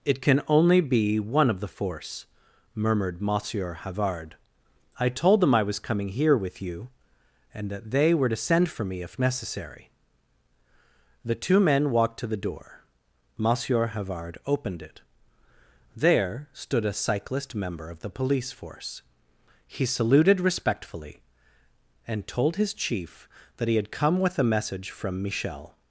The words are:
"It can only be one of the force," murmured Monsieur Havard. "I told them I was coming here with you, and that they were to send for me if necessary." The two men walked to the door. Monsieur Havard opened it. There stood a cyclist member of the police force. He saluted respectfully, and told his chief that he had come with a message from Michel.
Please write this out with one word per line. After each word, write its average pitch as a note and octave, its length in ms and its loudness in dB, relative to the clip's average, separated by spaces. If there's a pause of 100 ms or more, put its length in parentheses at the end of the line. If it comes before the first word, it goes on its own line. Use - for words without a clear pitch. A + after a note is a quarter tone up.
"It C#3 180 0
can C#3 260 4
only F3 340 6
be A2 380 2
one B2 300 2
of G2 100 0
the G2+ 80 -4
force," - 580 -6 (480)
murmured G#2 480 0
Monsieur G2+ 520 -2
Havard. F2+ 600 -4 (640)
"I B2+ 120 0
told F#3 320 4
them D3+ 120 6
I A2 100 4
was G2+ 160 -2
coming G2+ 300 -4
here C#3 260 4
with F#2+ 260 -4
you, F2+ 280 -8 (640)
and G#2 160 -6
that G#2 220 -8
they D3 220 2
were C3+ 160 2
to A2+ 60 0
send E3+ 340 2
for - 140 -6
me F#2 200 -4
if - 160 -12
necessary." - 720 -4 (1300)
The A2+ 120 0
two F#3 240 2
men D3 320 4
walked A2+ 300 2
to B2 60 -6
the A2 100 -4
door. F#2+ 460 -8 (540)
Monsieur A#2 500 2
Havard F#2 600 -8
opened A2 340 -2
it. - 200 -18 (920)
There A#2+ 560 2
stood - 340 -2
a G#2 80 -2
cyclist - 600 -4
member F2 360 -6
of E2+ 100 -12
the G#2 100 -8
police C3 420 -2
force. - 520 -14 (640)
He - 180 -4
saluted D3+ 540 4
respectfully, G#2+ 840 -4 (840)
and G#2+ 180 -4
told C#3+ 300 0
his G3+ 180 0
chief - 560 -6 (280)
that A#2 100 -2
he A2+ 80 2
had G#2 160 0
come E3 280 2
with F#3 200 0
a C3+ 40 4
message G#2+ 460 0
from F#2+ 320 -6
Michel. F2 560 -6 (120)